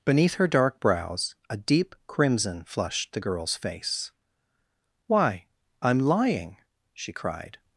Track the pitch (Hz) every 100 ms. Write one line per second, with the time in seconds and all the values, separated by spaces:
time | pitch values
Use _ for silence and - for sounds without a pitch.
0 | - 143 175 - 180 139 131 - 104 87
1 | 85 87 - - _ 104 - 147 - -
2 | - - 139 120 101 87 82 - 85 -
3 | - 113 98 90 80 - 92 85 - -
4 | - _ _ _ _ _ _ _ _ _
5 | _ 214 147 92 _ _ _ _ 123 127
6 | 135 165 254 123 82 98 _ _ _ -
7 | - - 90 82 87 - _